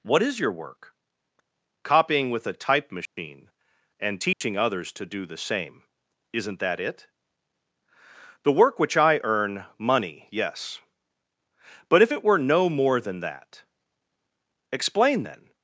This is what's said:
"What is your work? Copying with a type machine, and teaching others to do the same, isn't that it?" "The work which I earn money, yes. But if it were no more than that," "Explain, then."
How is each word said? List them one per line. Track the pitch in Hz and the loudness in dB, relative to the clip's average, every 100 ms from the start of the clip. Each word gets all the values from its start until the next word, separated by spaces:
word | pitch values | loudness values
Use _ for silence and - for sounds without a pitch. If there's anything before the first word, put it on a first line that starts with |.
"What | 104 151 | 0 0
is | 254 233 | 0 -2
your | 135 | -4
work? | 85 73 - - _ _ _ _ _ _ _ _ _ | -4 -14 -16 -20 _ _ _ _ _ _ _ _ _
Copying | - 151 160 147 131 | 2 2 4 0 0
with | 117 107 | -2 -4
a | |
type | 90 - 139 - | -6 0 0 0
machine, | 92 - - 78 69 _ _ _ _ _ _ | -12 -10 -14 -14 -16 _ _ _ _ _ _
and | 104 98 | -6 -4
teaching | - 185 117 98 | -4 -4 -4 -2
others | 113 92 85 | -2 -2 -8
to | - 92 | -12 -10
do | 98 90 | -8 -10
the | 80 | -10
same, | - 104 76 67 _ _ _ _ _ | -6 -6 -6 -16 _ _ _ _ _
isn't | 117 101 92 | -8 -8 -6
that | 95 87 | -4 -4
it?" | 101 - - _ _ _ _ _ _ _ _ _ - - - _ | -6 -8 -20 _ _ _ _ _ _ _ _ _ -20 -20 -20 _
"The | 147 | 0
work | 143 254 269 | 6 4 4
which | 156 160 | 0 4
I | 156 151 | 4 2
earn | 113 107 104 98 95 _ | 0 0 -2 -6 -14 _
money, | 113 131 92 73 _ | 0 2 0 -12 _
yes. | 104 92 - - - _ _ _ _ _ _ _ _ - - _ | -4 -4 -6 -14 -16 _ _ _ _ _ _ _ _ -20 -20 _
But | 170 | 4
if | 226 | 6
it | 285 | 4
were | 214 190 | 2 2
no | 131 165 185 | 4 2 2
more | 147 135 127 | 2 2 0
than | 104 90 | -2 -8
that," | 87 67 _ - _ _ _ _ _ _ _ _ _ _ _ | -8 -10 _ -20 _ _ _ _ _ _ _ _ _ _ _
"Explain, | 127 - 202 262 254 | -8 -4 2 2 2
then." | 90 67 _ _ | -4 -12 _ _